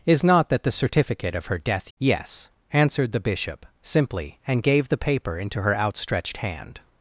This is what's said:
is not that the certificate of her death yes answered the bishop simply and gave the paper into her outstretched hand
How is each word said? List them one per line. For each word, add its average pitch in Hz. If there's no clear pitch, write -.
is 165
not 175
that 127
the 139
certificate -
of 85
her 87
death 95
yes -
answered 143
the 113
bishop 90
simply 95
and 123
gave 143
the 147
paper 123
into 98
her 101
outstretched 104
hand 80